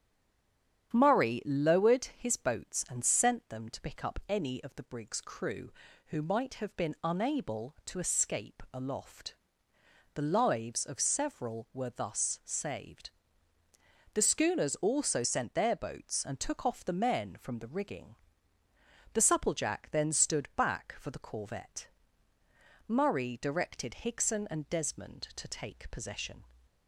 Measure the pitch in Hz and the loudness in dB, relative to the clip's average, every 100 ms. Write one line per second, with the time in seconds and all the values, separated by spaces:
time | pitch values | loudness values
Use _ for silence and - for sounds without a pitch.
0 | _ _ _ _ _ _ _ _ _ 233 | _ _ _ _ _ _ _ _ _ 6
1 | 285 240 117 120 - 139 151 180 214 254 | 8 8 6 2 0 2 6 8 8 6
2 | - - 247 - 131 110 - - - 123 | 2 -6 -2 0 0 -2 -4 -6 -4 -2
3 | - - 240 240 _ 113 113 - 156 - | 2 4 4 2 _ -10 -8 -8 -8 -4
4 | 127 - - 107 139 127 135 - 127 120 | -4 -4 -2 -2 -2 -4 -8 -12 -10 -12
5 | 104 - - - 170 95 120 - - - | -8 -10 -10 -6 -4 -4 -10 -16 -20 -20
6 | _ 156 156 208 262 - 214 - 165 - | _ -4 0 0 -2 -6 -8 -2 -4 -2
7 | 170 175 247 294 151 107 120 - - 185 | -2 0 0 0 -2 -6 -6 -12 -10 -6
8 | - - - 139 107 - - 127 131 117 | -2 0 0 -2 -6 -16 -12 -8 -6 -6
9 | - - - _ _ _ _ _ _ _ | -8 -16 -16 _ _ _ _ _ _ _
10 | _ - 147 196 247 120 113 - - 135 | _ -4 2 4 4 2 -2 -4 -4 -2
11 | - - 294 - 120 113 110 131 127 - | 0 2 0 -2 -6 -6 -8 -6 -6 -4
12 | 107 - - - - - 156 117 82 - | -4 -2 -4 -4 -6 -6 -4 -6 -8 -16
13 | - _ _ _ _ _ _ _ _ _ | -18 _ _ _ _ _ _ _ _ _
14 | - - 208 - 320 349 147 - 190 285 | -4 2 2 4 4 4 0 2 2 2
15 | - 131 120 139 120 160 220 196 95 71 | 0 0 0 0 0 0 2 0 -4 -8
16 | - - - 135 - 302 247 - - 175 | -6 -6 -4 -6 -4 0 -2 -2 -4 0
17 | 240 156 101 - - 120 117 175 202 85 | 0 0 -4 -10 -8 -8 -6 -8 -6 -10
18 | 71 113 _ _ _ _ _ _ _ - | -12 -20 _ _ _ _ _ _ _ -20
19 | - 226 - 339 - 151 113 101 - 156 | -4 2 4 4 2 0 -2 -2 0 2
20 | 151 151 - 151 135 - 214 101 - - | 2 2 2 2 -2 0 2 2 -6 -12
21 | 147 - - 113 101 101 - - - _ | -10 -10 -8 -8 -6 -8 -10 -14 -14 _
22 | _ _ _ _ _ _ - - - 240 | _ _ _ _ _ _ -20 -20 -2 2
23 | 294 160 123 120 147 156 - - 120 - | 4 2 -2 -2 -2 0 -2 -4 -8 -6
24 | 240 - - 214 208 156 147 165 156 - | -6 -2 -2 0 -2 -4 -2 -2 -2 -6
25 | 95 - - - - - 110 - - - | -14 -12 -12 -12 -12 -8 -10 -10 -10 -8
26 | 107 101 - 110 - - _ _ | -8 -8 -8 -10 -18 -20 _ _